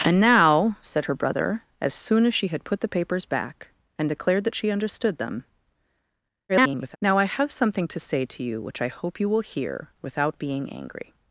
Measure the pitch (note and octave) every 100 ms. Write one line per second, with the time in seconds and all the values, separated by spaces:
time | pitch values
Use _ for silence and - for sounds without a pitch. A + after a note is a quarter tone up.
0 | E3 F3+ A3+ A#3 D#3+ D3+ A3 G3+ - -
1 | - C#3 C3+ - - A3 _ _ C#3 -
2 | - A3 A#3 - F#3 D#3 - - A3 F3
3 | F3 F3+ - C3 G#2+ - - _ _ -
4 | D3+ D3+ - F#3+ G#3 - G#3+ G3+ G#3 -
5 | A3 E3 A#2 G#2+ - _ _ _ _ _
6 | _ _ _ _ _ F#3 C#4+ C3+ B2+ -
7 | G3+ G3 G3 - D4 - A3 G3 E3+ D#3+
8 | - C#3 C3 - B2 A2+ A2+ - B2+ -
9 | F3 - G3+ A3 - - G#2+ B1+ - _
10 | C3 D3+ D3 - D3 C#3 C#3 - C#2 -
11 | - _ _